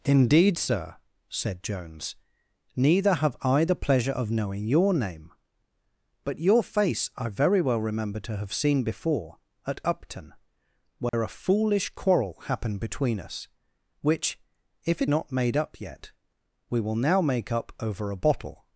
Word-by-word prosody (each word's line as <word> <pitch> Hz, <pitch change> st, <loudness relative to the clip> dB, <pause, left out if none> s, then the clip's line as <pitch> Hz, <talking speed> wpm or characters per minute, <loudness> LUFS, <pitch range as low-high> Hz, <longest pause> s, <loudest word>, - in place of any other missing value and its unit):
"Indeed, 150 Hz, -, +6 dB
sir," 110 Hz, -, +2 dB, 0.3 s
said 90 Hz, 0 st, +1 dB
Jones, 85 Hz, -7 st, -3 dB, 0.6 s
"neither 180 Hz, +9 st, +4 dB
have 150 Hz, -4 st, -1 dB
I 135 Hz, +4 st, +3 dB
the 180 Hz, +1 st, +2 dB
pleasure 135 Hz, -4 st, +1 dB
of 125 Hz, -5 st, -3 dB
knowing 105 Hz, -2 st, -3 dB
your 170 Hz, -, +3 dB
name, 90 Hz, -, -4 dB, 0.9 s
but -, -, -5 dB
your 205 Hz, +8 st, +5 dB
face 210 Hz, -5 st, +2 dB
I 125 Hz, -2 st, -4 dB
very 150 Hz, -, +3 dB
well 125 Hz, -7 st, +1 dB
remember 110 Hz, -1 st, -3 dB
to 110 Hz, 0 st, -6 dB
have 100 Hz, 0 st, -6 dB
seen 145 Hz, +2 st, +4 dB
before 110 Hz, -, -3 dB, 0.3 s
at -, -, -5 dB
Upton, -, -, -5 dB, 0.6 s
where 120 Hz, -1 st, -2 dB
a 110 Hz, -, -5 dB
foolish 205 Hz, +1 st, +1 dB
quarrel 120 Hz, -, 0 dB
happened 105 Hz, -4 st, -3 dB
between 115 Hz, 0 st, -2 dB
us, 85 Hz, -, -9 dB, 0.5 s
which, 155 Hz, +2 st, +1 dB, 0.5 s
if 170 Hz, 0 st, 0 dB
it -, -, 0 dB
not 150 Hz, 0 st, 0 dB
made 125 Hz, 0 st, 0 dB
up 155 Hz, +1 st, -2 dB
yet, -, -, -13 dB, 0.6 s
we 120 Hz, -, 0 dB
will 110 Hz, 0 st, -3 dB
now 155 Hz, +12 st, +3 dB
make 130 Hz, -8 st, -1 dB
up 115 Hz, 0 st, -3 dB
over 105 Hz, -2 st, -4 dB
a -, -, -6 dB
bottle." 95 Hz, -, -2 dB
125 Hz, 155 wpm, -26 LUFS, 110-160 Hz, 0.9 s, Indeed